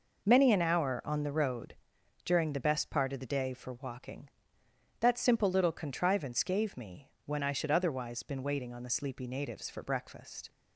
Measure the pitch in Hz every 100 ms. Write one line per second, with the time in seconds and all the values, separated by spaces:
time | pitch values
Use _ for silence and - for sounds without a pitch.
0 | _ _ - 254 269 196 165 170 139 123
1 | - 151 147 147 139 120 - - _ _
2 | _ _ - 175 160 139 151 151 - 156
3 | 135 131 127 139 131 127 - 120 131 120
4 | - - 143 _ _ _ _ _ _ _
5 | 240 240 - 233 196 185 175 - 147 -
6 | 180 196 147 120 - 190 214 - 104 90
7 | - _ - 147 143 139 139 160 170 131
8 | 120 120 - 135 135 143 123 120 123 -
9 | 143 127 123 127 139 104 - - - 131
10 | - - 131 - - _ _